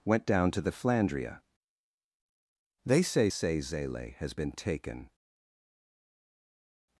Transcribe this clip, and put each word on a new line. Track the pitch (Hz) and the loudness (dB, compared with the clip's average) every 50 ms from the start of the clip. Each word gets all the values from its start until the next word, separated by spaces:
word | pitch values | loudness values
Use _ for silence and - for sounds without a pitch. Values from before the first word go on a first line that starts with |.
| _ | _
Went | 101 110 113 - | 2 2 2 4
down | - 107 92 90 90 | 2 4 4 4 4
to | - 101 | 2 0
the | 80 92 | -2 -2
"Flandria." | - - - 123 123 117 104 85 71 69 60 58 - - _ _ _ _ _ _ _ _ _ _ _ _ _ _ _ _ _ _ _ _ _ _ _ _ _ _ _ _ _ | -4 -2 0 2 4 4 2 2 0 -2 -6 -8 -10 -14 _ _ _ _ _ _ _ _ _ _ _ _ _ _ _ _ _ _ _ _ _ _ _ _ _ _ _ _ _
They | 127 127 160 | 2 4 4
say | 185 - - 147 110 | 4 2 2 2 2
say | 98 - - - 87 80 | 2 2 0 -2 0 0
Zele | 78 69 65 82 76 71 65 60 60 60 57 58 | 0 -2 -4 -6 -4 -4 -4 -6 -8 -10 -12 -10
has | - 78 71 67 | -8 -8 -6 -4
been | - 76 71 | -4 -6 -6
taken. | - - - 101 82 69 - - 58 62 64 - _ _ _ _ _ _ _ _ _ _ _ _ _ _ _ _ _ _ _ _ _ _ _ _ _ _ _ _ _ _ _ _ _ _ _ _ _ _ | -6 -6 -4 -4 -4 -4 -6 -10 -12 -12 -14 -16 _ _ _ _ _ _ _ _ _ _ _ _ _ _ _ _ _ _ _ _ _ _ _ _ _ _ _ _ _ _ _ _ _ _ _ _ _ _